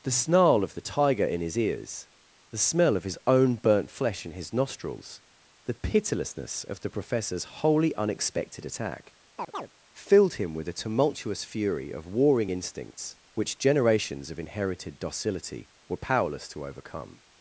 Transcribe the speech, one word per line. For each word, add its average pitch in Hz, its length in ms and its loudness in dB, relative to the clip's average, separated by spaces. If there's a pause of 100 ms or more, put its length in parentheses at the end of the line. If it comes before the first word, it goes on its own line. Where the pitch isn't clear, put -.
The - 220 0
snarl 160 380 6
of 90 100 -4
the - 80 -8
tiger 135 440 2
in 82 160 0
his 85 140 -4
ears, 87 520 -2 (420)
the - 140 -4
smell 160 340 4
of 85 60 0
his 92 240 -6
own 131 260 6
burnt 107 380 4
flesh 117 340 -2
in 85 60 -8
his 82 200 -10
nostrils, 80 720 -4 (440)
the 120 100 -4
pitilessness - 880 -2
of - 160 -8
the 101 100 -6
Professor's - 720 -6
wholly 156 320 4
unexpected - 720 -4
attack, - 480 -8 (800)
filled 202 420 6
him 85 200 -4
with 80 120 -4
a - 160 -8
tumultuous 113 640 0
fury 90 460 -2
of 80 160 -10
warring 117 420 2
instincts 90 680 -8 (180)
which - 240 -4
generations 110 720 2
of 76 80 -8
inherited 90 600 -6
docility 85 680 -6 (220)
were 92 80 -4
powerless 87 500 -2
to 73 180 -10
overcome. 69 540 -12 (220)